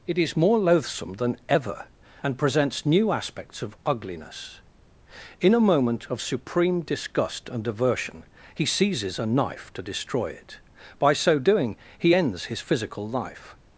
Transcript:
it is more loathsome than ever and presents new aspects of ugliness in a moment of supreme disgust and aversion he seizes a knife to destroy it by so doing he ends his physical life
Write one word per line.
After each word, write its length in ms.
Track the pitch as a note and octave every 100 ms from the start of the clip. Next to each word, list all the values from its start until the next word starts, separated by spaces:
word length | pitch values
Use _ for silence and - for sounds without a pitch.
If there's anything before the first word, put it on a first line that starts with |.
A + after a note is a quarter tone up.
| -
it 100 | E3+
is 180 | D#3
more 220 | - F3 A3+
loathsome 560 | F3+ F3 - - E2+
than 240 | G2 B2 - -
ever 420 | D3+ A#2 - - _ - -
and 160 | C#3+ C3
presents 480 | D3 D3+ C#3+ - D3
new 240 | F3 A3
aspects 520 | C3 - - - -
of 140 | A2 -
ugliness 760 | - B2 G2+ E2+ D#2 - - - - _ _ _ _ - - -
in 140 | F3+
a 60 | A#3
moment 500 | G#3+ D#3+ A#2+ A#2 -
of 120 | A#2+
supreme 600 | - B2 - F3 F3 F3+
disgust 680 | D3+ C#3+ - - - - -
and 180 | B2 G#2+
aversion 600 | G#2 B2+ A2 - - - - -
he 120 | - D#3
seizes 520 | - G3+ D3+ G2 -
a 80 | A2
knife 460 | B2+ G#2 - -
to 80 | -
destroy 460 | F#2 F#2 - C3 F2+
it 280 | C2+ - - - - - -
by 160 | C#3+
so 240 | D3 - D3+
doing 380 | C3 G#3 B2 - - -
he 180 | E3+
ends 320 | F3 D3+ F2 -
his 140 | A#2+
physical 480 | - C#3 G#2+ - G#2+
life 480 | B2 G2 - - - _